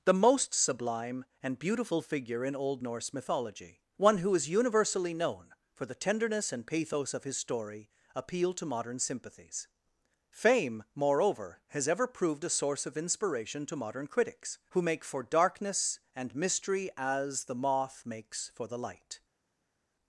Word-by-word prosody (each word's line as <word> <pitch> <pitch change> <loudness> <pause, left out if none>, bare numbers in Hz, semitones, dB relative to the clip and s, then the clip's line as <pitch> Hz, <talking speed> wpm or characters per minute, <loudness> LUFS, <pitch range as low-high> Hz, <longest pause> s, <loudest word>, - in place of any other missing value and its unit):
the 185 - +8
most 240 +8 +7
sublime 120 +2 +1 0.2
and 130 -1 -3
beautiful 195 -2 0
figure 125 -6 -4
in 135 +1 -2
Old 135 -1 -2
Norse 115 -2 -4
mythology, 90 -1 -5 0.2
one 210 +2 +8
who 190 +2 +2
is 155 -5 +3
universally 205 -3 +3
known, 120 - -3 0.2
for - - -7
the - - -8
tenderness 215 +1 0
and 115 -2 -7
pathos 155 -3 -1
of - - -6
his 135 -2 -4
story 105 -2 -5 0.3
appeal 180 +7 -1
to 180 - -6
modern 120 -3 -4
sympathies; 125 - -4 0.6
fame 215 - +4
moreover, 145 +7 +2
has 145 -2 -1
ever 175 +11 +3
proved 175 - -1
a - - -3
source 140 -2 +2
of - - -8
inspiration 145 -4 -1
to - - -6
modern 130 +7 -6
critics, 240 - -1
who 185 - +2
make 165 -2 0
for 135 -2 -5
darkness 185 - +3 0.2
and 125 -2 -7
mystery 190 +4 +1
as 135 0 -1
the 130 - -7
moth 135 +1 0
makes 110 -2 -7
for - - -7
the 120 +1 -7
light. 120 -1 -9
145 Hz, 155 wpm, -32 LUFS, 125-185 Hz, 0.6 s, the